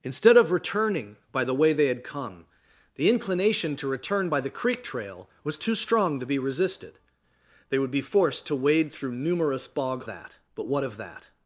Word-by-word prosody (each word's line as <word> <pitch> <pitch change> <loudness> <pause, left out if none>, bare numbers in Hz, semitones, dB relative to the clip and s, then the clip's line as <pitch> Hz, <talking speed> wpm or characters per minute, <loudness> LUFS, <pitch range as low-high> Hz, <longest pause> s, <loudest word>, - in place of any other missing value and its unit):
Instead 145 - +6
of 240 -1 +8
returning 180 - -1 0.2
by 130 - 0
the 130 +1 -2
way 155 +4 +4
they 150 -1 +3
had 125 -1 -3
come, 115 - -10 0.5
the - - +2
inclination 190 -7 +1
to 140 0 -5
return 180 +8 -2
by 145 -3 0
the 135 - -5
creek 245 - -2
trail 95 - -7
was 150 +1 -3
too 225 +9 0
strong 200 -9 +3
to 125 - -7
be 140 +1 -1
resisted. 170 +8 -2 0.7
They 135 - +1
would 135 -1 -2
be 140 0 0
forced 185 +3 +1
to 150 - -1
wade 150 +3 +2
through 135 -3 -7
numerous 145 -1 -1
bog 130 -2 -5
that; 95 -7 -14 0.2
but - - -7
what 140 0 -1
of 115 -5 -7
that? 110 - -14
145 Hz, 195 wpm, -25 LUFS, 130-180 Hz, 0.7 s, of